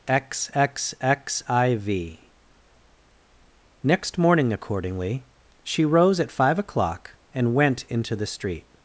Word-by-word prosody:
X 135 0 0
X 140 0 0
X 140 +2 0
I 125 0 +3
V. 95 -7 -5 1.6
Next 170 +9 +1
morning, 170 -9 +4
accordingly, 95 +4 -5 0.4
she 160 - +1
rose 170 +4 +5
at 160 - -2
five 130 +7 +2
o'clock 90 - -3 0.2
and 120 -2 +1
went 140 -2 +3
into 115 -1 -3
the 105 -1 -4
street. 90 -5 -7
125 Hz, 120 wpm, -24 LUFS, 105-145 Hz, 1.6 s, rose